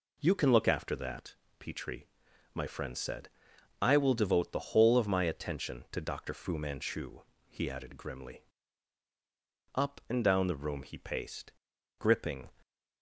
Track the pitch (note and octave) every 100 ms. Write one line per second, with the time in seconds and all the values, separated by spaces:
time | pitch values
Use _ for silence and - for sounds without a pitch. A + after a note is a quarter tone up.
0 | _ _ D3 G3+ C#3 A#2 - D#2 - C#2
1 | C2 A#1+ - _ _ _ - D#2 - A#1+
2 | - _ _ _ _ - D2 - C2+ B1+
3 | - A#1 - _ _ - _ _ G#2+ D3
4 | C#3 A2+ F#2+ F2+ F2 D#2 - A2 A2+ B2
5 | G#2 F#2 F2 - - D2+ - B1+ - -
6 | D#2 C#2 - - - D#2+ D2 C#2 - -
7 | C2 A1 - _ _ - D2+ C2 C2 C2+
8 | C#2+ C2+ B1+ B1+ _ _ _ _ _ _
9 | _ _ _ _ _ _ _ - C#3 -
10 | _ B2 G#2 F#2+ F#2 C#2+ D2 C#2+ - -
11 | - B1+ A1+ - - _ _ _ _ _
12 | G#2+ - E2 C2+ C2 _ _ _ _ _